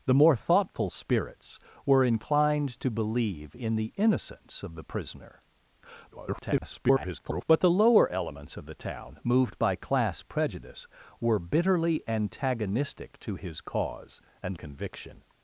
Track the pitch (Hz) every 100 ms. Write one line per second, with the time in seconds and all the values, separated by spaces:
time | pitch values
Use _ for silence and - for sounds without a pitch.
0 | - 135 160 131 - 180 - - 98 -
1 | - 120 71 - - - - - - 135
2 | 127 113 - 147 151 151 143 - 131 110
3 | 107 117 110 80 76 - 117 110 110 -
4 | 220 156 - - - - 90 82 78 107
5 | 78 - - - _ _ _ _ - -
6 | - - 101 - - 135 - - - 135
7 | 95 85 - 92 - 160 175 185 226 226
8 | 143 90 85 71 76 - 73 78 - 62
9 | - - 117 123 120 - 110 92 - 135
10 | 110 - - 151 151 92 64 - - -
11 | - - 117 107 85 156 170 180 165 160
12 | - 110 104 - 135 120 101 107 143 -
13 | 73 - - 90 90 80 - 110 80 57
14 | - - _ _ 92 92 78 71 98 -
15 | 69 - _ _